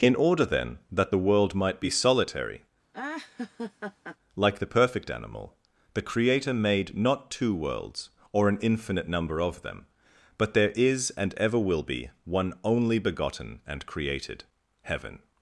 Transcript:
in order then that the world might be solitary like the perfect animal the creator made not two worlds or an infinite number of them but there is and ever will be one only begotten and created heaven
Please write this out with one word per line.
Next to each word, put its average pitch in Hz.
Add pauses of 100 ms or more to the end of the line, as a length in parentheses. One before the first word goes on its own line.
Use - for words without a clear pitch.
in 127
order 156
then 62 (120)
that 95
the 98
world 101
might 95
be 92
solitary 69 (1700)
like 101
the 95
perfect 117
animal 53 (380)
the 104
creator 127
made 104
not 127
two 113
worlds 62 (220)
or 104
an 101
infinite 110
number 82
of 87
them 50 (540)
but 107
there 104
is 127
and -
ever 110
will 87
be 62 (160)
one 92 (100)
only 113
begotten 71
and 69
created 71 (360)
heaven - (220)